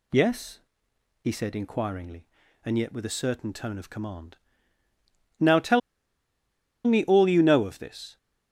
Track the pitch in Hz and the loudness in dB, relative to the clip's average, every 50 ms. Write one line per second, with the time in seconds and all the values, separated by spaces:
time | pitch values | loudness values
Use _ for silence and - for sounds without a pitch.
0 | _ _ - 127 165 233 240 - - - - _ _ _ _ _ _ _ _ _ | _ _ 2 2 2 2 0 -4 -12 -18 -20 _ _ _ _ _ _ _ _ _
1 | _ _ _ _ _ 120 - - 117 104 98 107 101 - - 123 110 104 95 90 | _ _ _ _ _ -6 -4 -4 -6 -6 -6 -8 -10 -6 -6 -6 -4 -4 -6 -10
2 | 87 87 85 82 _ _ _ _ _ _ _ _ _ 117 117 113 113 - - 123 | -12 -14 -16 -18 _ _ _ _ _ _ _ _ _ -2 -2 -2 -2 -4 -6 -10
3 | 107 110 - - - 127 120 - - 107 98 - - 113 104 98 90 - - 113 | -8 -8 -8 -4 -4 -4 -4 -4 -8 -10 -8 -8 -8 -8 -8 -8 -12 -12 -12 -10
4 | 107 107 95 85 82 85 - _ _ _ _ _ _ _ _ _ _ _ _ _ | -10 -10 -10 -12 -16 -18 -20 _ _ _ _ _ _ _ _ _ _ _ _ _
5 | _ _ _ _ _ _ _ _ 156 160 160 165 160 - 240 240 _ _ _ _ | _ _ _ _ _ _ _ _ 2 4 4 2 2 2 0 0 _ _ _ _
6 | _ _ _ _ _ _ _ _ _ _ _ _ _ _ _ _ - 240 233 220 | _ _ _ _ _ _ _ _ _ _ _ _ _ _ _ _ 0 2 2 2
7 | - - 190 196 190 190 180 170 160 160 151 131 104 92 - - - - - - | 4 4 4 6 6 6 6 6 6 6 6 4 2 -2 -8 -12 -16 -16 -14 -16
8 | - - - _ _ _ _ _ _ _ | -18 -18 -20 _ _ _ _ _ _ _